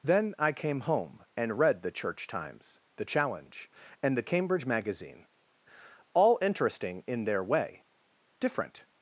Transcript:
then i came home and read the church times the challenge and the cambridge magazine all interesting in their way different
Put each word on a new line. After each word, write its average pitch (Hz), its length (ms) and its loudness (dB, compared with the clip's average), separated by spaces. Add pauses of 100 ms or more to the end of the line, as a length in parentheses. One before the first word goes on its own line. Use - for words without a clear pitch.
then 196 360 2
i 151 120 4
came 143 380 -2
home 104 380 -2 (100)
and 117 240 -2
read 131 240 4
the 92 80 -2
church - 380 -6
times 76 540 -10 (160)
the 107 80 -6
challenge 120 640 -4 (320)
and 135 160 2
the 120 60 2
cambridge 175 420 0
magazine 101 600 -4 (880)
all 220 260 6
interesting 107 680 0
in 117 160 -2
their 101 200 0
way 113 400 -2 (540)
different - 480 -4 (160)